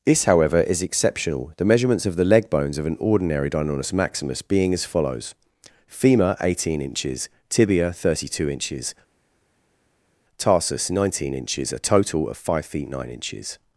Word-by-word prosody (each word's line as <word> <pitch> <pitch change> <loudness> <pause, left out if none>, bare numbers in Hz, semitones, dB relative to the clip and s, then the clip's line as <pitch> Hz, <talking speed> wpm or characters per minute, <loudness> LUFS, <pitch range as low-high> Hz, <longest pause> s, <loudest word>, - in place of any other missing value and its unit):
This, 155 +3 +5
however, 85 -3 +5
is 90 - 0
exceptional, 65 -6 -1
the - - -2
measurements 115 0 +3
of 95 - -3
the 90 +1 +2
leg 110 +3 +5
bones 70 0 -1
of 75 - -4
an 80 - -3
ordinary 85 -10 0
Dinornis 75 -3 -3
maximus 65 -3 -2
being 95 -2 +1
as 90 - -1
follows: - - -3 0.5
Femur, 115 -8 +4
eighteen 85 -4 -1
inches; 70 -2 -5 0.2
tibia, 90 -6 +3
thirty 85 - -2
two 75 - -2
inches; 70 -3 -5 1.4
tarsus, - - +2
nineteen 95 -7 -1
inches, 65 -1 -4
a - - -7
total 100 -6 +2
of - - -10
five - - -2
feet 75 -2 -7
nine 65 -3 -8
inches. - - -9
85 Hz, 155 wpm, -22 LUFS, 70-100 Hz, 1.4 s, This